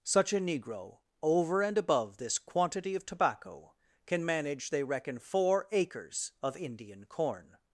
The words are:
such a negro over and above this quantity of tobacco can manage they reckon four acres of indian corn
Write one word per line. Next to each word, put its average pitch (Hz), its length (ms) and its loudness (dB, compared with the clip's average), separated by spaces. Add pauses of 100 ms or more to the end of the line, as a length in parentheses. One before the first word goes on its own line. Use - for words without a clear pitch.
such 196 300 4
a 202 60 0
negro 117 600 -6 (220)
over 170 400 4
and 208 160 0
above 123 400 2
this 117 220 -4
quantity 180 560 -2
of 190 100 -6
tobacco 104 720 -2 (320)
can 175 180 0
manage 147 460 -2
they 143 120 0
reckon 131 360 -4
four 190 520 2
acres 175 600 -2 (100)
of 135 140 -2
indian 107 500 -10
corn 117 520 -4 (160)